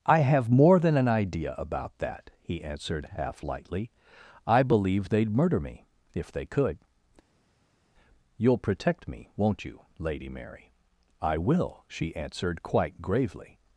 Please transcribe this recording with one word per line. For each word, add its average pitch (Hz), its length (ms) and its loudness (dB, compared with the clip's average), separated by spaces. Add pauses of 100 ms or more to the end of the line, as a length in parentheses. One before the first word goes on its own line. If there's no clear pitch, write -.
"I 156 140 6
have 131 280 4
more 151 300 8
than 160 180 2
an 127 100 2
idea 90 520 0
about 73 400 -8
that," - 320 -8 (100)
he 82 220 -8
answered 73 540 -8
half 67 280 -8
lightly. 76 480 -8 (560)
"I 123 160 4
believe 101 460 2
they'd 110 260 0
murder 147 240 2
me 64 280 -10 (280)
if 82 160 -8
they 71 140 -8
could. 113 340 -2 (1600)
You'll 120 200 2
protect - 500 -2
me, 60 300 -14
won't 101 280 0
you, 58 160 -14 (180)
Lady 73 300 -6
Mary?" 64 420 -16 (500)
"I 78 160 0
will," 117 500 0
she - 280 -8
answered 85 480 -6
quite 90 400 -2
gravely. 98 560 -4 (180)